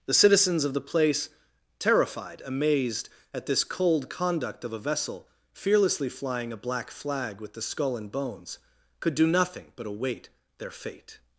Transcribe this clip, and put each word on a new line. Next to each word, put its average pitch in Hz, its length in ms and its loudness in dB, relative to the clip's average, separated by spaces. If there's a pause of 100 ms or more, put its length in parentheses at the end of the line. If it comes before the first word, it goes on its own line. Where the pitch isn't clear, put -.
The 135 80 -2
citizens 185 500 6
of 139 100 -2
the 139 80 -2
place, 156 480 2 (500)
terrified 120 680 0
amazed 135 640 0 (240)
at 131 120 -6
this 135 180 0
cold 165 460 0
conduct 165 540 -2
of 113 100 -6
a 110 60 -6
vessel 110 480 -4 (260)
fearlessly 196 560 2
flying 123 440 -4
a 110 40 -8
black 120 340 -4
flag 127 500 -4
with 107 120 -10
the 113 80 -8
skull 135 360 -2
and 107 140 -8
bones, 117 480 -6 (400)
could 160 140 0
do 156 120 6
nothing 170 500 0
but 110 100 -8
await 107 440 -4 (280)
their 101 120 -6
fate. - 500 -12 (180)